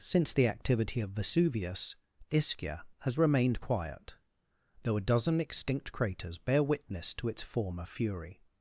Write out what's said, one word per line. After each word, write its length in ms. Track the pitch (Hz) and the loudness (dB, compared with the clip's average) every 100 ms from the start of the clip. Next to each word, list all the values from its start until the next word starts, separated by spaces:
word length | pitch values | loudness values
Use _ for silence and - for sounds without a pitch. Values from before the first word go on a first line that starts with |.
Since 300 | - 180 156 | 2 2 4
the 140 | - 120 | 4 2
activity 560 | - - 117 110 123 | 2 0 2 2 -2
of 80 | 101 | -4
Vesuvius, 840 | 104 104 165 170 117 87 92 - - _ _ - | -2 0 4 2 0 -4 -6 -8 -10 _ _ -2
Ischia 540 | 156 151 - 80 76 - - | 2 2 -2 -6 -8 -12 -6
has 180 | 131 127 | -4 2
remained 420 | 156 139 123 113 | 4 6 4 0
quiet, 560 | - 110 80 - - - _ _ _ _ _ - | 0 -2 -2 -10 -16 -20 _ _ _ _ _ -8
though 120 | 120 107 | -2 -2
a 100 | 98 | 2
dozen 340 | 120 165 160 | 2 2 0
extinct 520 | 160 - - 135 - | 0 -2 0 -2 -4
craters 460 | - 113 90 85 85 | -4 -4 -2 -10 -6
bear 260 | - 139 | 0 2
witness 520 | 143 147 - 95 - | 2 -2 -4 -6 -4
to 140 | - 117 | -2 -4
its 120 | 113 | -4
former 460 | - 123 98 87 85 | -4 -2 -2 -4 -8
fury. 560 | - 113 92 80 - _ _ | -4 -2 -2 -10 -14 _ _